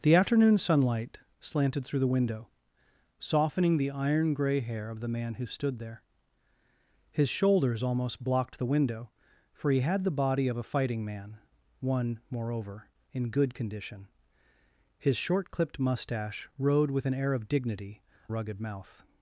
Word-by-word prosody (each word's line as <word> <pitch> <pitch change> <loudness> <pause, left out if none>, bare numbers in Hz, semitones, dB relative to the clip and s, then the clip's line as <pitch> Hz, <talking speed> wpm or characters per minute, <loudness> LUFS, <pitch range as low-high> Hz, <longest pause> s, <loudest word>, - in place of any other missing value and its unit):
The 155 +2 +8
afternoon 220 +3 +7
sunlight 125 - +2 0.2
slanted 140 -2 -1
through 140 +1 -2
the 130 - +3
window, 120 -3 0 0.7
softening 160 +3 +2
the 140 -1 0
iron 150 +3 +1
gray 140 -1 +1
hair 115 -3 -6
of 115 -1 -9
the 120 - -6
man 115 -1 -4
who 125 - -5
stood 140 +2 -3
there. 115 0 -11 1.1
His 145 -3 +2
shoulders 135 - +3
almost 125 -1 -2
blocked 130 0 0
the 125 - -2
window, 120 -5 0 0.4
for 145 - -2
he 135 -1 +4
had 185 +8 +1
the 190 - +2
body 135 -3 +1
of 120 -2 -2
a 120 - -4
fighting 120 -4 -1
man, 105 0 -10 0.4
one, 125 -3 -1
moreover, 115 -4 -6 0.3
in 125 -2 -2
good 135 +1 +1
condition. 105 -4 -8 0.9
His 135 -5 +1
short 185 - 0
clipped 165 -4 -2
mustache 120 -5 -3
rode 145 +2 +3
with 135 0 -1
an 135 - +1
air 135 +1 0
of 115 -5 -3
dignity 105 -7 -3 0.3
rugged 110 -2 -5
mouth. 105 -4 -10
130 Hz, 155 wpm, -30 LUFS, 115-140 Hz, 1.1 s, The